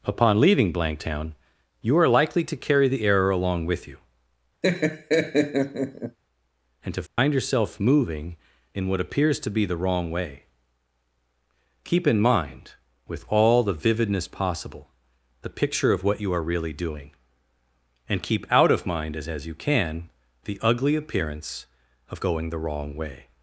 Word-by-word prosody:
Upon 105 +1 +3
leaving 125 - +5
Blanktown 80 -2 -4 0.5
you 130 +8 +2
are 175 - +6
likely 150 +7 +4
to 160 0 -6
carry 140 0 +3
the 130 -3 -2
error 100 -2 +4
along 90 -3 0
with 90 0 -3
you, - - -16 2.9
and - - -6
to - - -4
find 140 +4 +1
yourself 130 -6 0
moving 90 - +1 0.4
in 95 -1 -4
what 95 -1 -1
appears 145 +10 +1
to - - -4
be 105 0 0
the 90 -2 -4
wrong 90 -2 -1
way. 85 -6 -6 1.4
Keep 175 -1 0
in 110 -7 +4
mind 105 -10 0 0.3
with - - -8
all 115 +3 +5
the 100 -2 -1
vividness 100 0 0
possible, 90 -4 -6 0.5
the - - -8
picture - - +1
of 95 - -1
what 100 +1 +1
you 100 -3 -2
are 85 - 0
really 80 -1 -3
doing, 75 -4 -7 1.0
and - - -1
keep - - -2
out - - +7
of - - 0
mind 80 -3 -4
as 80 0 -8
as 80 -2 -6
you 80 - -8
can 85 - -1 0.3
the 100 -1 -7
ugly 120 +6 +2
appearance 75 - -5 0.4
of - - -11
going 80 -3 -2
the 85 - -5
wrong 75 -2 -6
way. 75 -4 -9
95 Hz, 150 wpm, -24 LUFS, 80-120 Hz, 2.9 s, out